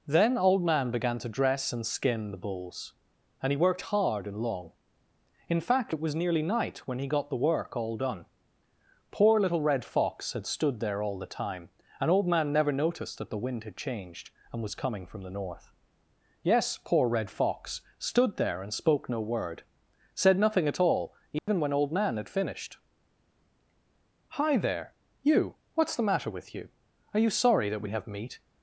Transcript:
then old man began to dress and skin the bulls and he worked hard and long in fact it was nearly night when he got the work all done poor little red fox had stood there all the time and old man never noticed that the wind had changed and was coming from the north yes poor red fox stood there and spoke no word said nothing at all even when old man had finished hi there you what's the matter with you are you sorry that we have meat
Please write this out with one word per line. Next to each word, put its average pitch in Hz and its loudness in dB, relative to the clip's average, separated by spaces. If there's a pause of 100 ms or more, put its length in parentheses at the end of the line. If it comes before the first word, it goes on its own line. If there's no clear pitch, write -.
then 196 4
old 190 4
man 147 2
began 120 0
to 117 -6
dress 135 2
and 117 -4
skin 113 0
the 92 -10
bulls 92 -8 (440)
and 135 -2
he 143 0
worked 185 0
hard 120 2
and 101 -6
long 101 -4 (720)
in 170 0
fact 254 0
it 151 -2
was 151 -2
nearly 170 0
night 175 -2
when 127 -6
he 139 -2
got 143 0
the 135 -2
work 135 0
all 113 -2
done 110 -4 (880)
poor 214 6
little 170 2
red 143 2
fox - -2
had 107 -6
stood 135 0
there 104 -2
all 101 -4
the 95 -6
time 92 -6 (280)
and 139 0
old 185 2
man 160 0
never 147 4
noticed 139 -2
that 107 -8
the 104 -4
wind 120 -4
had 104 -10
changed 95 -8 (220)
and 113 -4
was 107 -6
coming 107 -4
from 98 -12
the 92 -8
north 95 -8 (720)
yes 214 2
poor 139 2
red 110 0
fox - -4 (160)
stood - 2
there 95 0
and 104 -8
spoke - 0
no 117 -2
word 107 -4 (500)
said 190 4
nothing 202 2
at 139 -4
all 120 0 (200)
even 185 -2
when 143 0
old 143 2
man 180 0
had 170 -4
finished - -4 (1500)
hi 294 0
there 98 0 (280)
you 247 4 (160)
what's 320 0
the 233 0
matter 190 0
with 95 -10
you 98 -8 (440)
are 214 2
you 226 4
sorry 160 4
that 104 -2
we 101 -4
have 110 -4
meat 104 -8 (240)